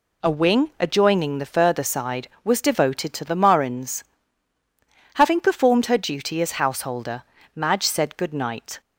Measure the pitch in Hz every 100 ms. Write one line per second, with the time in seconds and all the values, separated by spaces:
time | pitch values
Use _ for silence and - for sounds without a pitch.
0 | _ _ 165 151 170 226 311 _ 170 202
1 | 202 196 147 143 139 165 175 165 139 139
2 | 123 127 - _ 208 240 285 240 135 135
3 | 151 - 147 175 202 170 131 123 131 -
4 | - _ _ _ _ _ _ _ _ _
5 | _ - 285 339 392 - 254 240 233 240
6 | 185 139 - 160 170 - 139 131 139 123
7 | 117 120 _ _ _ - 156 190 - -
8 | 151 - - 147 120 113 - - _